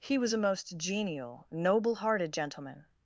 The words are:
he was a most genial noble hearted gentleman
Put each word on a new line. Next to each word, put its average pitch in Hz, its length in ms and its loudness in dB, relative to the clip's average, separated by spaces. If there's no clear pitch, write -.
he 277 140 2
was 240 160 2
a 226 40 0
most 196 400 0
genial 160 720 -4
noble 196 420 4
hearted 208 400 0
gentleman 143 520 -6